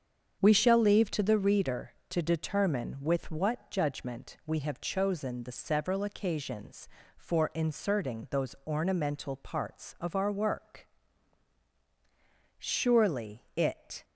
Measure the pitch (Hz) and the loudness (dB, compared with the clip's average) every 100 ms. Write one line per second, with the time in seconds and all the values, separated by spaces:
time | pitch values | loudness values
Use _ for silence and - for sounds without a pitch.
0 | _ _ _ _ 202 208 240 233 214 208 | _ _ _ _ 6 6 6 6 6 6
1 | 220 - 202 214 196 208 147 123 - _ | 4 0 2 2 4 2 0 -4 -8 _
2 | _ 175 160 170 - 202 196 131 123 131 | _ -2 0 0 0 0 0 0 -4 -4
3 | 143 170 - - 196 240 - - 156 - | 0 0 0 -2 0 -2 -6 0 0 -2
4 | 127 120 - - - 156 143 135 - - | -8 -8 -12 -14 -4 -2 -2 -6 -6 -2
5 | 196 175 131 123 120 - - 151 151 196 | 0 0 -4 -6 -8 -10 -2 -2 0 -2
6 | 202 - 190 156 139 110 104 - - - | -4 -4 -2 -2 -4 -8 -10 -18 -20 -20
7 | - - - 165 156 160 160 - - 208 | -20 -20 -2 0 0 0 -2 -2 -2 -2
8 | 143 113 143 139 135 - - 151 170 190 | -2 -6 -2 -2 -2 -8 -4 -2 0 0
9 | 147 147 - 135 - 156 107 - - - | 0 -2 -6 -8 -6 -4 -4 -8 -20 -8
10 | 175 190 202 202 214 - _ - - _ | -4 -2 -2 0 -2 -2 _ -20 -20 _
11 | _ _ _ _ _ _ _ _ _ _ | _ _ _ _ _ _ _ _ _ _
12 | _ _ _ _ _ _ - - 247 240 | _ _ _ _ _ _ -6 -2 4 4
13 | 208 135 107 110 _ - 151 - _ - | 4 0 -6 -12 _ 0 0 0 _ -16
14 | _ | _